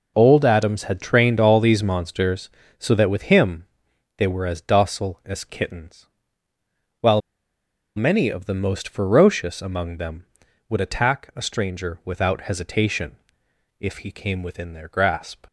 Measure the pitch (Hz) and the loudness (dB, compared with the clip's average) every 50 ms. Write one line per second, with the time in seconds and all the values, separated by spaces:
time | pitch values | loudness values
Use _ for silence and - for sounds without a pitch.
0 | _ _ _ 107 113 127 143 151 143 127 110 107 107 104 107 101 - - 98 90 | _ _ _ 6 8 8 8 6 6 4 2 2 2 0 -2 -4 -4 -6 -6 -6
1 | - - - 120 117 120 117 110 110 107 110 110 110 117 110 101 107 98 92 90 | -4 0 2 4 4 4 2 4 4 6 6 6 6 4 2 2 0 -2 -2 -2
2 | 85 - - - 95 92 92 92 - - _ _ _ _ _ _ - - 117 101 | -4 -6 -4 -2 -2 -2 -2 -4 -8 -18 _ _ _ _ _ _ 0 0 2 2
3 | 107 95 98 101 - - 190 202 139 92 85 80 87 _ _ _ _ _ _ _ | 4 2 0 -4 0 4 4 4 4 2 -2 -8 -14 _ _ _ _ _ _ _
4 | _ _ _ _ 104 95 92 92 92 90 85 80 _ - 107 101 101 - - - | _ _ _ _ -2 -2 0 -2 -4 -4 -6 -6 _ 2 4 4 4 2 -2 -8
5 | 104 95 87 _ _ - 98 - - _ - - - - 90 87 80 80 _ - | -8 -8 -8 _ _ -12 -10 -10 -10 _ -6 -6 -6 -6 -6 -16 -16 -18 _ -20
6 | _ _ _ _ _ _ _ _ _ _ _ _ _ _ _ _ _ _ _ _ | _ _ _ _ _ _ _ _ _ _ _ _ _ _ _ _ _ _ _ _
7 | - 117 107 107 - _ _ _ _ _ _ _ _ _ _ _ _ _ _ 104 | 2 2 2 2 -2 _ _ _ _ _ _ _ _ _ _ _ _ _ _ -2
8 | 113 143 190 226 160 107 - 92 90 - 95 95 98 95 101 - - - _ - | 0 0 2 2 0 -2 -4 -6 -6 -6 -4 -2 -2 -2 -4 -4 -8 -12 _ -4
9 | 101 95 104 139 185 208 - - - 87 - - - 98 92 87 87 85 85 82 | -2 4 6 6 6 6 4 0 -8 -8 -10 -8 -10 -8 -6 -6 -6 -8 -8 -8
10 | 85 82 82 82 - _ _ _ _ _ _ _ _ _ 110 98 95 - - - | -8 -10 -10 -14 -18 _ _ _ _ _ _ _ _ _ -4 -4 -4 -4 -2 0
11 | 120 123 139 - - - _ - - - - 120 101 95 90 90 92 85 82 - | 0 0 0 -2 -8 -18 _ -12 -12 -8 -6 -4 -4 -4 -6 -8 -8 -10 -10 -10
12 | _ - 90 - 95 92 95 - - - 98 90 90 - - 110 107 104 - - | _ -10 -4 -2 -2 -2 -2 -4 -6 -8 -8 -8 -8 -4 -2 0 0 0 -2 -6
13 | 85 73 - _ _ _ _ _ _ _ _ _ _ _ _ _ 101 95 - - | -8 -10 -12 _ _ _ _ _ _ _ _ _ _ _ _ _ -8 -8 -8 -8
14 | - 101 - - - 104 95 92 87 87 - - 87 85 82 82 78 76 - 92 | -14 -14 -14 -8 -6 -6 -6 -6 -8 -10 -10 -10 -12 -12 -12 -16 -18 -8 -2 0
15 | 95 98 82 - - - - _ - _ | 0 0 0 -4 -8 -16 -20 _ -20 _